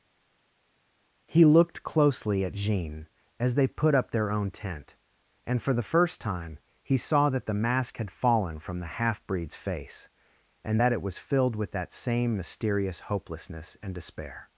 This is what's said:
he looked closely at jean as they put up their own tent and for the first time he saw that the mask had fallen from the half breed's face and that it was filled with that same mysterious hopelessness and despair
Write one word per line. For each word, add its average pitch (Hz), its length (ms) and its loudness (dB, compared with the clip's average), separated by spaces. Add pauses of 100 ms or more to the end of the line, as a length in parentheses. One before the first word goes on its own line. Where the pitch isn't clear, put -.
(1300)
he 165 180 6
looked 160 400 6
closely 120 600 2
at 87 100 -4
jean 90 540 -2 (320)
as 120 160 2
they 135 120 4
put 151 260 2
up 131 180 0
their 110 180 0
own 104 200 0
tent 85 460 -8 (500)
and 123 140 0
for 135 140 0
the 117 80 2
first 170 380 0
time 85 400 -6 (220)
he 135 140 2
saw 147 340 2
that 127 160 -2
the 104 80 -2
mask 120 440 -2
had 104 120 -6
fallen 101 500 0
from 90 200 -6
the 85 160 -8
half 117 300 -2
breed's 87 300 -4
face - 520 -8 (560)
and 110 160 0
that 123 160 4
it 85 80 -2
was 92 160 -6
filled 127 380 0
with 107 160 -4
that 90 220 -6
same 120 420 0
mysterious 98 640 -2
hopelessness 82 800 -8
and 95 140 -6
despair - 600 -10